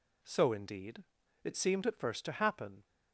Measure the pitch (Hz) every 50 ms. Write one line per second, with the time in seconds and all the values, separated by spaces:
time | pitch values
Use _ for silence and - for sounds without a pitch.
0 | _ _ _ _ _ - - - 165 127 110 101 101 98 104 95 95 104 117 -
1 | 185 _ _ _ _ _ _ _ _ 165 - - - 190 190 190 185 247 - _
2 | - 120 107 - - 165 147 - 214 214 - - 110 101 98 101 - _ _ _
3 | _ _